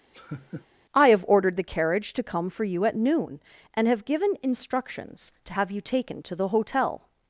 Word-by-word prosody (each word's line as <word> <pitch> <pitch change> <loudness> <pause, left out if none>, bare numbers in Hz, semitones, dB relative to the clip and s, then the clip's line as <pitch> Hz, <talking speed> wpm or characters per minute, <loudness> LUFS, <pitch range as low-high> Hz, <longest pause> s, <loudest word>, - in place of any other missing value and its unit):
I 280 -1 +8
have 210 -4 +6
ordered 190 -3 +5
the 190 - -2
carriage 170 +6 -1
to 250 - -3
come 180 -2 -4
for 185 +5 -5
you 190 -1 -2
at 225 -1 +1
noon, 230 - 0 0.3
and 225 +1 +2
have 240 -4 +1
given 350 - 0
instructions 255 0 -5
to - - -13
have 200 0 -1
you 205 0 -6
taken 255 +2 -4
to 180 - -8
the 190 +1 -2
hotel. 225 +4 -1
220 Hz, 180 wpm, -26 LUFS, 190-255 Hz, 0.3 s, I